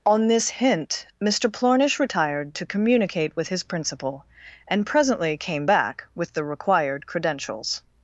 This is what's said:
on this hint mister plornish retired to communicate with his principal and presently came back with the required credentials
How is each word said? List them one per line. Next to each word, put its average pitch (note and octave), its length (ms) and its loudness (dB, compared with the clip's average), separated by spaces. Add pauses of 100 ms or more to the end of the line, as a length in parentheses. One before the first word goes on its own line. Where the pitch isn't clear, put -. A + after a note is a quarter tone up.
on A3 260 4
this A3+ 200 2
hint G#3 560 0 (140)
mister G#3 280 0
plornish B3+ 520 2
retired D3 560 -2
to F3+ 100 -8
communicate G3+ 720 0
with D#3+ 140 -4
his F3+ 120 -4
principal C#3 640 -6 (420)
and G3+ 160 0
presently G#3 540 2
came D3 300 -4
back D#3 400 2 (100)
with E3+ 160 -4
the D#3 120 -4
required D3 640 0
credentials C#3+ 760 -4 (220)